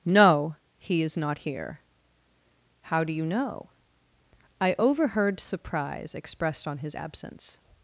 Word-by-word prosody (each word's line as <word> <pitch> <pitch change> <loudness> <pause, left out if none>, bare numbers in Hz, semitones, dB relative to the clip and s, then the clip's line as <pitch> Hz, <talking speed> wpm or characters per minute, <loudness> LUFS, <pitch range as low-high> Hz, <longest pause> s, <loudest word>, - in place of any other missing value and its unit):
"No, 170 -5 +8 0.2
he 170 -4 0
is 155 -1 -2
not 150 -2 -2
here." 145 -4 -7 1.0
"How 160 0 +1
do 160 0 -3
you 160 0 -2
know?" 225 +12 -3 0.9
"I 185 -1 +3
overheard 220 -7 +3
surprise 155 -4 -5
expressed 155 -3 -4
on 145 -1 -5
his 150 +1 -8
absence." - - -11
160 Hz, 125 wpm, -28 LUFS, 155-195 Hz, 1.0 s, No